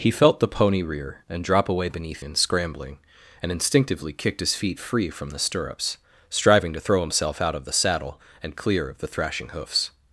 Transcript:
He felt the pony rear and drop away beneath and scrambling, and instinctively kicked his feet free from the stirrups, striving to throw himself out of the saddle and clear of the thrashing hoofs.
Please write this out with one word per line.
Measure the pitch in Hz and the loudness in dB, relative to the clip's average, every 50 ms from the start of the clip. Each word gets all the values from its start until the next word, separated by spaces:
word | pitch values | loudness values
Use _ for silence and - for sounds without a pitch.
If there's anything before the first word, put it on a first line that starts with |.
He | - 123 | 2 2
felt | - - 147 151 151 - | 4 8 6 6 6 4
the | - | 0
pony | 101 - - 107 101 98 92 | -2 4 2 4 4 4 2
rear | 87 78 76 71 69 67 - - _ - | -2 -2 -4 -6 -6 -10 -12 -16 _ -10
and | 82 87 85 | -8 -6 0
drop | - 92 98 98 - | 4 4 4 4 2
away | 92 90 90 | 0 0 0
beneath | 87 71 82 80 80 76 - - | -2 -4 -6 -8 -8 -10 -10 -10
and | 71 73 | -6 -2
scrambling, | - - - 95 90 87 82 73 71 67 67 71 - _ _ _ - - - - - | -2 0 0 0 0 0 -2 -6 -8 -10 -12 -12 -16 _ _ _ -20 -20 -20 -12 -8
and | - 87 | -4 -4
instinctively | 87 82 - - - 139 135 - 95 80 78 78 | -2 -2 -2 4 4 4 4 4 -2 -4 -4 -10
kicked | 73 - - 110 - - | -10 -2 -2 -2 -2 0
his | 90 - - | -2 -2 -2
feet | - - 95 85 - | 0 -2 -4 -4 -4
free | - - - 117 98 78 | -6 -2 -2 0 0 -2
from | - - - 71 | -4 -8 -10 -10
the | 71 71 | -6 -4
stirrups, | - - - 90 76 65 - - - - - _ _ _ _ _ _ _ | -4 -4 -2 -4 -4 -6 -6 -6 -6 -6 -6 _ _ _ _ _ _ _
striving | - - - 107 104 104 90 85 | -6 4 6 8 8 8 6 2
to | 78 78 | -4 -4
throw | - - 101 92 | 0 2 2 2
himself | 85 76 - - 85 78 76 - | 2 0 -2 -2 -2 -2 -2 -2
out | 90 80 76 | -2 -2 -2
of | 73 67 | -4 -6
the | 71 | -2
saddle | - - - 98 87 78 69 69 - _ - - - - | -2 2 2 2 0 0 -4 -8 -12 _ -20 -20 -16 -10
and | - 80 - | -10 -10 -10
clear | - - 107 101 90 73 65 | -4 0 0 2 2 0 -4
of | 69 - | -6 -8
the | - | -10
thrashing | 76 - - 80 73 - - - - | -6 -4 -4 -4 -4 -4 -8 -10 -8
hoofs. | - 80 - - - - - - _ _ _ _ | -10 -10 -10 -4 -2 -2 -2 -2 _ _ _ _